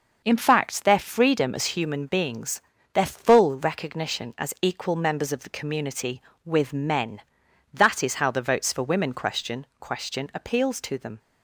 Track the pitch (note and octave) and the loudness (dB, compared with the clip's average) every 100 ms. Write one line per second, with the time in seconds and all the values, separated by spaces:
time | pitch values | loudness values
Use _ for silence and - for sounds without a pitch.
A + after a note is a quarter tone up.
0 | _ _ G#3+ A3+ - A3+ - - - G3+ | _ _ 0 2 6 6 4 0 4 4
1 | - - B3+ C4 C3 - - F3 D#3 C#3+ | 2 2 4 4 0 -2 -4 -2 -2 -4
2 | C#3+ F#3 D#3 A2+ C3 - _ _ _ F#3+ | -2 -2 -2 -6 -8 -10 _ _ _ -2
3 | F#3+ - - A#3 E3+ C3+ D#3+ - D#3 D#3 | -2 -2 8 8 8 2 -4 -4 -8 -6
4 | D#3+ - A#2+ - D3 - F#3 - - E3 | -6 -6 -8 -8 -8 -2 -2 0 -4 0
5 | E3 D3+ C#3+ C#3 - - D3 D3+ C#3+ - | 0 0 -2 -4 -8 -10 -6 -4 -6 -6
6 | B2+ B2+ _ _ E3 D#3+ C#3 C#3 D3 C#3+ | -6 -8 _ _ 0 0 2 -2 0 -2
7 | A2+ G#2 _ _ _ _ _ C3 G#3+ - | -2 -10 _ _ _ _ _ 2 2 4
8 | B2+ - C#3 B2+ B2 B2+ - - B2+ F#3 | -4 0 0 0 0 0 -2 -4 -2 -2
9 | D3+ B2 - - - A#2+ C#3+ _ - B2 | -2 -4 -4 -4 -6 -8 -10 _ -10 -8
10 | - - C#3+ D3+ - A#3+ C4+ A#3+ - C3+ | -6 -8 -8 -10 -4 -2 -2 -4 -8 -8
11 | A#2 A2 _ _ | -8 -14 _ _